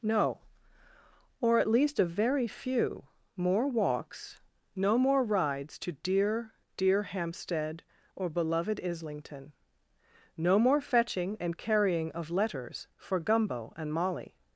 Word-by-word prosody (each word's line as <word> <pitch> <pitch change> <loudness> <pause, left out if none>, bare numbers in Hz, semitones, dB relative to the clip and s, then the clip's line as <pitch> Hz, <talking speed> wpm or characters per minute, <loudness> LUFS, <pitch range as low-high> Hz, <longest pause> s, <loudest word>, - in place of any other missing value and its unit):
No, 220 0 +2 1.0
or 235 -1 +5
at - - +2
least 285 +6 +3
a - - +6
very 235 +9 +1
few, 255 +3 -2 0.3
more 185 +7 +1
walks; 235 -6 -2 0.3
no 200 +4 +3
more 265 +1 +4
rides 150 - -1
to 175 - -5
dear, 200 - 0 0.2
dear 190 +2 +3
Hampstead 165 -4 -4 0.3
or 185 - -2
beloved 170 +4 -1
Islington; 150 -4 -7 0.8
no 175 +4 +4
more 260 +7 +5
fetching 230 -7 +1
and 170 -1 -3
carrying 190 -7 +1
of 165 0 -6
letters 175 - -2
for 185 - -2
Gumbo 200 - 0
and 155 -2 -5
Molly! 180 +3 -2
190 Hz, 125 wpm, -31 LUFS, 165-225 Hz, 1.0 s, a